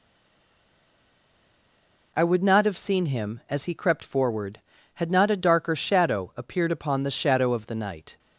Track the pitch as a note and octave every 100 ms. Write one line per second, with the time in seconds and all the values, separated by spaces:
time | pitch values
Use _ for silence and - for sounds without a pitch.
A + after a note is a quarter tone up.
0 | _ _ _ _ _ _ _ _ _ _
1 | _ _ _ _ _ _ _ _ _ _
2 | _ - E3+ F3+ G3 G3 G#3 F#3 - F#3+
3 | E3 C3 G#2 A#2+ _ C#3+ - E3+ F3+ D#3
4 | - C3+ B2+ A2 G2+ G#2+ _ _ _ -
5 | E3+ F#3 G#3 G3+ F3 E3 - D#3 - F#3+
6 | E3 G#2 F#2 - - F3+ E3 D#3+ D#3 C3+
7 | C#3 - D3 C3 B2+ A#2+ A2 A2 G#2 D#2+
8 | - - _